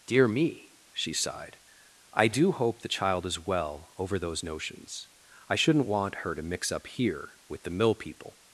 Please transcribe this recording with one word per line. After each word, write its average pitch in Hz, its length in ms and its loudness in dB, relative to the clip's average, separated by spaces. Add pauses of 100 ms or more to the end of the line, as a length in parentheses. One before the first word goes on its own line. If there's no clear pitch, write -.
"Dear 123 220 8
me!" 127 500 0 (140)
she - 220 -4
sighed. - 460 -6 (540)
"I 107 140 4
do 147 240 4
hope 117 300 0
the - 80 -10
child 92 360 0
is 85 140 -4
well 82 580 -4
over 95 220 -2
those 85 240 -4
notions. - 680 -10 (400)
I 101 80 2
shouldn't 151 300 4
want 101 300 0
her - 200 -6
to 76 60 -6
mix 87 300 -4
up 78 160 -6
here 78 460 -2 (140)
with - 160 -10
the 85 60 -8
mill 104 240 4
people. - 460 -10 (140)